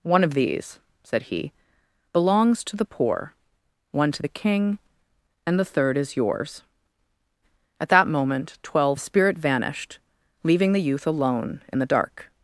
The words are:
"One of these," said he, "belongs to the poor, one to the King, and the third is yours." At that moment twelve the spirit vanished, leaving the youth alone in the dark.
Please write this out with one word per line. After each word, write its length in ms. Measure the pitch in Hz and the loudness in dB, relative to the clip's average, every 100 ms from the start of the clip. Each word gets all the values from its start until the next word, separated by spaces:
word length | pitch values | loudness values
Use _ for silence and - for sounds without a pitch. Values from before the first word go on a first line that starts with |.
"One 200 | 170 180 | 2 2
of 100 | 175 | 4
these," 460 | 139 117 - - - _ _ | 0 -2 -2 -8 -20 _ _
said 200 | - 113 | -4 -4
he, 300 | - 87 151 _ _ _ _ _ _ | -2 -6 -6 _ _ _ _ _ _
"belongs 500 | 170 175 208 226 233 | 0 2 4 4 2
to 100 | - | -4
the 100 | 202 | -6
poor, 500 | 220 - 120 85 - _ _ _ _ _ _ | -6 -2 0 0 -6 _ _ _ _ _ _
one 200 | 143 147 | 0 0
to 100 | - | 0
the 80 | 147 | -8
King, 500 | - 208 202 202 202 _ _ _ _ _ _ - | -4 -2 0 0 -4 _ _ _ _ _ _ -2
and 120 | 185 | -2
the 60 | |
third 320 | 185 - 135 135 | 0 0 0 0
is 200 | 139 - | -2 -2
yours." 460 | 107 - 151 - _ _ _ _ _ _ _ _ _ _ _ _ | -2 -2 -8 -12 _ _ _ _ _ _ _ _ _ _ _ _
At 80 | 170 | 4
that 180 | 185 190 | 4 4
moment 520 | 151 135 135 147 - | 0 0 -2 -6 -14
twelve 380 | - 156 139 | -4 0 0
the 40 | 139 | 0
spirit 400 | - 202 196 170 | -2 2 2 0
vanished, 640 | 156 131 - - - - _ _ _ _ | 0 0 -2 -8 -14 -18 _ _ _ _
leaving 280 | 165 175 190 | 0 2 2
the 100 | 196 | 2
youth 240 | 151 139 156 | 0 -2 -2
alone 560 | 156 131 120 - - - | 0 0 0 -4 -10 -6
in 80 | 131 | -4
the 60 | 131 | 0
dark. 460 | 127 - - - _ | 0 0 -8 -20 _